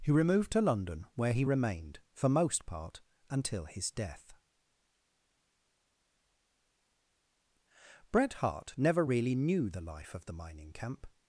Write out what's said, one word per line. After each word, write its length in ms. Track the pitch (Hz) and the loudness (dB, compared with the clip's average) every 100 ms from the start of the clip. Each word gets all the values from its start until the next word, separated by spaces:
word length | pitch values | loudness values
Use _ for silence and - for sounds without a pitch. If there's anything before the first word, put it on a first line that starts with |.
He 100 | - | 4
removed 400 | 147 165 196 202 | 4 6 4 2
to 80 | 220 | 2
London 440 | 208 110 90 78 - | 2 2 -2 -8 -10
where 180 | - 120 | -2 0
he 120 | 120 | 2
remained, 560 | 135 135 117 85 78 76 _ | 2 2 0 -2 -10 -16 _
for 160 | - 135 | -2 2
most 360 | 143 170 - | 2 2 -2
part, 360 | - 82 80 - _ _ _ | -6 -10 -10 -14 _ _ _
until 360 | 135 - 101 | -4 -2 -6
his 260 | 80 - - | -6 -8 -8
death. 420 | - 101 - - - _ _ _ _ _ _ _ _ _ _ _ _ _ _ _ _ _ _ _ _ _ _ _ _ _ _ _ _ _ _ _ _ _ _ - - - | -6 -8 -10 -20 -20 _ _ _ _ _ _ _ _ _ _ _ _ _ _ _ _ _ _ _ _ _ _ _ _ _ _ _ _ _ _ _ _ _ _ -20 -20 2
Bret 240 | 214 269 | 4 4
Harte 400 | - 113 76 - - | 2 -2 -2 -10 2
never 280 | 147 170 | 4 4
really 320 | 151 120 123 | 4 2 2
knew 340 | 127 147 190 110 | 2 2 2 0
the 120 | 87 | -4
life 340 | 82 78 78 | -10 -12 -12
of 120 | 90 - | -12 -10
the 60 | |
mining 400 | 82 80 78 78 | -10 -10 -14 -16
camp. 360 | - 117 139 - _ | -10 -10 -10 -14 _